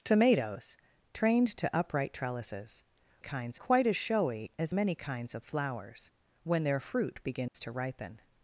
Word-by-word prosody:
Tomatoes, 225 +3 +5 0.4
trained 235 +2 +5
to - - -1
upright 150 -5 0
trellises, 120 -5 -5 0.4
kinds 120 -4 -6
quite 255 -1 +4
as 215 - +4
showy 160 - 0
as 165 +2 0
many 195 -1 +2
kinds 125 -5 -5
of 115 - -7
flowers, 130 -6 -4 0.3
when 165 -1 +2
their 140 -2 +2
fruit 235 - -2
begins 130 -2 -3
to 115 - -4
ripen. 125 -3 -6
140 Hz, 140 wpm, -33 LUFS, 120-200 Hz, 0.4 s, Tomatoes